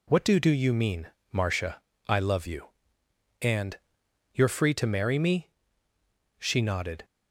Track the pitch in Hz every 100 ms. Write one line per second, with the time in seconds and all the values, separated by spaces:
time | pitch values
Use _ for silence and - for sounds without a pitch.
0 | - 165 - 190 160 143 131 117 113 87
1 | 82 _ _ 98 90 - 90 - _ _
2 | - 104 98 95 87 78 - _ _ _
3 | _ _ _ _ 120 110 98 - _ _
4 | _ _ _ - 127 - 151 147 113 98
5 | 107 139 170 180 - _ _ _ _ _
6 | _ _ _ _ - 127 110 95 87 82
7 | - _ _